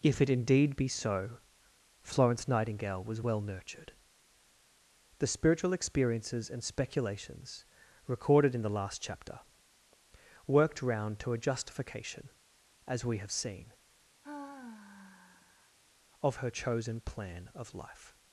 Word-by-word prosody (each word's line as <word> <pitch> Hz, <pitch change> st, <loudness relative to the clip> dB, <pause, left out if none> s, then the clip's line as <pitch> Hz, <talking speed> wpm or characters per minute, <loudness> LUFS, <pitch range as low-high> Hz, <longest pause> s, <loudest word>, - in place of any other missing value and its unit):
If 150 Hz, -3 st, +5 dB
it 140 Hz, -1 st, +5 dB
indeed 135 Hz, +3 st, +5 dB
be 135 Hz, -1 st, 0 dB
so, 110 Hz, -1 st, -3 dB, 0.6 s
Florence 120 Hz, -3 st, +3 dB
Nightingale 110 Hz, -6 st, -1 dB
was 110 Hz, +2 st, -6 dB
well 115 Hz, -3 st, 0 dB
nurtured. 100 Hz, -3 st, -10 dB, 1.3 s
The -, -, +1 dB
spiritual 165 Hz, +3 st, +3 dB
experiences 120 Hz, -, 0 dB
and 120 Hz, -, -9 dB
speculations, 125 Hz, -7 st, -4 dB, 0.4 s
recorded 145 Hz, +2 st, +6 dB
in 120 Hz, -, -2 dB
the 105 Hz, -1 st, -2 dB
last 100 Hz, -1 st, -4 dB
chapter, -, -, -9 dB, 1.1 s
worked 150 Hz, +2 st, +5 dB
round 105 Hz, -4 st, -2 dB
to 120 Hz, -, -2 dB
a -, -, -2 dB
justification, 125 Hz, +2 st, -5 dB, 0.6 s
as 125 Hz, -1 st, -4 dB
we 115 Hz, -2 st, -1 dB
have 100 Hz, -1 st, -10 dB
seen, -, -, -4 dB, 2.5 s
of 140 Hz, -5 st, +1 dB
her 125 Hz, -3 st, -4 dB
chosen 115 Hz, -2 st, -3 dB
plan 90 Hz, -6 st, -11 dB
of -, -, -12 dB
life. -, -, -15 dB
120 Hz, 115 wpm, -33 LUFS, 105-135 Hz, 2.5 s, recorded